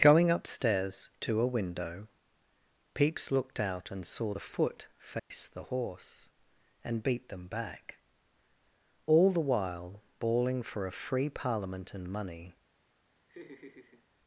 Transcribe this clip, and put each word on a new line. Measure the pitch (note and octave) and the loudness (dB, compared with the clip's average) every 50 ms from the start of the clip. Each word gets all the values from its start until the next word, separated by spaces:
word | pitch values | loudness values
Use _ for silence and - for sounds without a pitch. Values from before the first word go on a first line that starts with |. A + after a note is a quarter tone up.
Going | - D3 D3+ E3 F3 E3+ | 10 10 10 10 8 6
upstairs | E3+ F3 - - - - - A#2 G#2 F#2+ F#2+ G2 G2 - - - _ _ | 2 2 0 -2 -2 2 2 2 4 4 2 -2 -4 -6 -10 -12 _ _
to | - - A2 A2 | -2 0 2 2
a | A#2+ | 2
window, | B2+ B2 A2+ G2 F2+ F2 F2 F2 E2+ E2+ F#2+ G#2+ - _ _ _ _ _ _ _ _ _ _ _ _ _ _ _ _ _ | 2 2 0 -2 -2 -2 -4 -6 -6 -6 -10 -12 -14 _ _ _ _ _ _ _ _ _ _ _ _ _ _ _ _ _
Pepys | - C#3+ D#3 D#3+ - - - | 2 2 2 2 -4 -2 0
looked | C3+ C3+ B2+ - _ - | 0 0 0 0 _ -2
out | G#2+ G2 F#2 F#2 - - | 0 0 0 -4 -6 -6
and | G2 F#2+ F2+ | -6 -6 -6
saw | - - - A#2 G#2+ | -6 -4 -2 -2 -2
the | G2+ F#2 | -2 -4
foot | - - - - D#3+ - - - - - _ | -8 -8 -2 0 0 0 0 -8 -18 -20 _
face | _ - - - A#2+ _ _ - - - - | _ -20 -8 -8 -8 _ _ -8 -8 -8 -8
the | _ - F2 | _ -14 -8
horse | - B2+ B2+ A#2+ G2+ F2+ - - - - - - - _ _ _ _ _ _ _ _ _ _ - | -4 -4 -2 -2 -4 -6 -10 -14 -18 -18 -18 -20 -20 _ _ _ _ _ _ _ _ _ _ -6
and | A#2+ A#2 A2+ | -4 -4 0
beat | G#2+ C3+ B2 A#2+ - | 0 0 -2 -2 -4
them | - G2 F#2 F2+ F2+ | -10 -12 -10 -10 -8
back, | - A2+ A2+ F#2 E2 - _ - - _ _ _ _ _ _ _ _ _ _ _ _ _ _ _ _ _ _ _ _ _ _ | -6 -6 -6 -6 -10 -14 _ -20 -20 _ _ _ _ _ _ _ _ _ _ _ _ _ _ _ _ _ _ _ _ _ _
all | - D#3 D#3+ F#3 G3 | 4 6 6 6 6
the | F#3 E3+ D3+ C#3 | 4 2 2 2
while | B2+ G#2+ F#2+ F2+ F2 F2 F2 F2+ G2 G#2 _ _ _ _ | 2 2 2 0 -4 -6 -8 -12 -14 -16 _ _ _ _
bawling | A#2 A2+ A#2 B2 B2 B2+ C3 B2+ | 0 2 2 2 2 2 0 -2
for | A#2 - - G#2+ F#2+ | -4 -6 -4 -4 -4
a | F#2 | -4
free | - - - - C3 B2+ C#3 D3 | -6 -8 -6 -2 0 0 0 -2
parliament | - - - B2+ A#2 G#2+ G2 F#2 F#2 F#2+ F#2 - - | -4 -4 -2 0 0 0 -2 -4 -6 -6 -8 -8 -8
and | F#2+ F2+ F2+ | -8 -6 -4
money. | F#2+ G#2 G#2 F#2 E2 E2+ E2 F2+ - _ _ _ _ _ _ _ _ _ _ _ _ _ _ _ _ F3 D#3 C#3+ C#3 - D3 C3+ - C3+ B2 _ B2+ A#2 _ _ _ _ _ | -4 -4 -4 -6 -8 -10 -14 -16 -18 _ _ _ _ _ _ _ _ _ _ _ _ _ _ _ _ -18 -16 -16 -18 -18 -18 -20 -20 -20 -20 _ -20 _ _ _ _ _ _